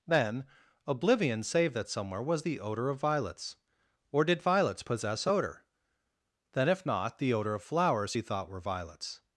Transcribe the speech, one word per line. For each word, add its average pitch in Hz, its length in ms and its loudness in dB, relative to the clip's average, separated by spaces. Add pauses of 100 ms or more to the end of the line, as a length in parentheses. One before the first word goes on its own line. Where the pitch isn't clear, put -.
Then, 131 380 2 (420)
oblivion 147 560 2
save 165 300 2
that 110 160 -4
somewhere 98 320 -4
was 151 240 -2
the 170 180 -4
odor 107 280 -2
of 139 120 -4
violets. 147 560 -4 (560)
Or 147 120 4
did 170 180 2
violets 180 400 2
possess 110 460 -2
odor? 143 380 0 (880)
Then, 135 160 2
if 185 180 0
not, 110 320 -2
the 131 160 2
odor 107 200 0
of 104 100 -6
flowers 147 500 0
he 117 100 -2
thought 98 280 -6
were 95 120 -10
violets. 90 600 -8 (160)